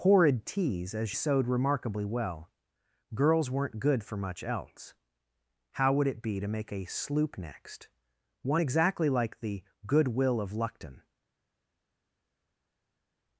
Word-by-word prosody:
Horrid 170 - +6
tease 110 - -2
as 110 -1 -2
sewed 135 +2 +1
remarkably 125 -5 0
well. 100 -7 -4 0.6
Girls 150 +3 +3
weren't 130 -4 -2
good 135 -4 +2
for 105 - -7
much 95 -2 -5
else. - - -7 0.8
How 135 0 +3
would 145 0 +3
it 125 -4 -2
be 105 -3 -3
to 100 - -4
make 110 -1 -5
a 95 -1 -5
sloop 145 +10 -2
next, 80 -6 -12 0.5
one 150 +6 +2
exactly 160 +1 +3
like 120 -4 -1
the 100 -4 -5 0.2
"Goodwill 130 -2 +3
of 100 -1 -6
Luckton"? 110 - -6
120 Hz, 125 wpm, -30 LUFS, 105-145 Hz, 0.8 s, Horrid